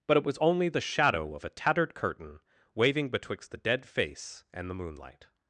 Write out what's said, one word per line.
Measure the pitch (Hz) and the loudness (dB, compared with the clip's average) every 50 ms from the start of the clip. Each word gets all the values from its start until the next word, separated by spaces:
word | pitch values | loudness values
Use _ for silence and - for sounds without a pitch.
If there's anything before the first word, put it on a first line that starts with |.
| _ | _
But | - 147 | 4 4
it | 147 139 | 4 4
was | 143 131 - | 2 -2 2
only | 156 165 175 180 180 170 | 4 4 4 4 0 0
the | - 143 | 0 -2
shadow | - - - - 151 139 92 82 78 76 76 | -2 0 2 4 4 4 4 2 -4 -4 -8
of | 73 - | -10 -10
a | 80 | -12
tattered | _ - - 156 156 175 165 160 - | _ -2 0 2 2 2 0 -2 -2
curtain, | - - 92 78 - 80 76 73 - _ _ _ _ _ _ _ | -4 -4 -4 -4 -6 -14 -16 -16 -20 _ _ _ _ _ _ _
waving | 107 117 135 139 151 147 127 | 2 2 4 4 0 -2 -2
betwixt | 135 127 - - 107 - - - | -4 -6 -6 -6 -10 -10 -10 -16
the | - | -16
dead | - _ 110 123 - - | -6 _ 0 0 0 -2
face | - _ - 98 73 71 - - - - - _ _ - | -6 _ -2 -2 -2 -4 -12 -14 -14 -16 -18 _ _ -12
and | 87 90 90 | -10 -8 -8
the | 90 | -6
moonlight. | 92 90 82 76 69 65 64 64 _ - _ _ _ _ | -8 -8 -10 -10 -12 -16 -18 -18 _ -20 _ _ _ _